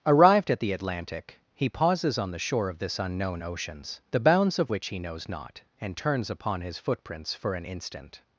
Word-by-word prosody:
Arrived 175 +7 +9
at - - +1
the 110 -4 -1
Atlantic, 90 -2 -6
he 135 - 0
pauses 165 -1 +2
on 95 -2 -2
the 85 - -8
shore 95 +3 0
of 85 - -11
this - - -4
unknown 95 -2 -4
oceans, 85 -4 -7
the 130 - +2
bounds 180 +7 +5
of 140 -10 +1
which 100 -3 -3
he 95 - -7
knows 85 -2 -9
not, - - -10 0.2
and 100 -4 -7
turns 140 -8 -1
upon 100 -4 -4
his 90 -2 -8
footprints 80 -2 -4
for 95 - -4
an 85 -1 -8
instant." 90 -1 -11
95 Hz, 200 wpm, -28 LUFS, 90-145 Hz, 0.2 s, Arrived